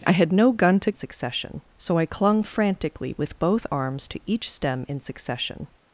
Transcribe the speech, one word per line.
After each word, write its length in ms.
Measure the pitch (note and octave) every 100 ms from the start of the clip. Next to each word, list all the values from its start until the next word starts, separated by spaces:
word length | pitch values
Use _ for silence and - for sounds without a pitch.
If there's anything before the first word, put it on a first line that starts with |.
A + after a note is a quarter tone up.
I 80 | -
had 200 | F3+ E3
no 180 | F#3 B3
gun 280 | A3+ F3+ F#3+
to 120 | G#3+
succession, 680 | - - - B2 - - - _ _
so 200 | - E3+
I 80 | D#3+
clung 380 | - G3 G#3+
frantically 720 | G#3 - G#3 F#3+ D#3 - - -
with 240 | D3+ -
both 260 | E3 A3+ -
arms 360 | C#3+ C3 C3+ -
to 100 | - -
each 260 | A3+ -
stem 340 | - D3 C3 -
in 100 | C#3
succession. 680 | - - - A#2+ - - C#3+ _ _